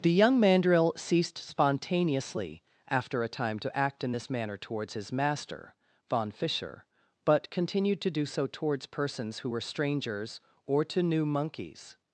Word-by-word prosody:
The 170 - +5
young 220 +8 +7
mandrill 180 -5 +6
ceased 175 0 +1
spontaneously 140 - 0 0.2
after 130 -2 0
a 115 - -2
time 110 -4 -3
to - - -6
act 140 0 0
in 125 -2 -1
this 120 +1 -5
manner 110 -6 -4
towards 110 +1 -7
his 105 -3 -8
master, 145 +3 -3 0.3
von 110 -2 -1
Fischer, 155 +8 -4 0.4
but 150 -1 +4
continued 195 +3 0
to 190 - 0
do 150 -2 -1
so 140 +1 -2
towards 145 0 -3
persons 135 -7 -5
who 130 - -5
were 115 -1 -3
strangers 120 -5 -3 0.2
or 140 +2 +2
to 160 +4 -1
new 160 -3 +2
monkeys. 145 +1 -5
145 Hz, 160 wpm, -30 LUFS, 120-165 Hz, 0.4 s, young